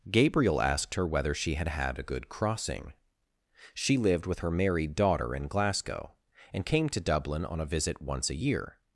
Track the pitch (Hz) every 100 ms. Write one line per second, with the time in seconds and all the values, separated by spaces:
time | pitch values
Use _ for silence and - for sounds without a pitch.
0 | 98 107 147 160 113 69 65 73 - -
1 | 90 76 71 71 - 76 80 71 65 65
2 | 69 65 - - 107 110 - 62 - -
3 | _ _ _ _ _ _ - - - 135
4 | 104 85 92 87 85 85 95 85 78 76
5 | 101 80 60 67 71 98 101 98 - 50
6 | - _ _ _ - 95 - 156 156 -
7 | 85 78 71 76 85 80 76 78 - -
8 | 67 67 - 69 135 98 - - _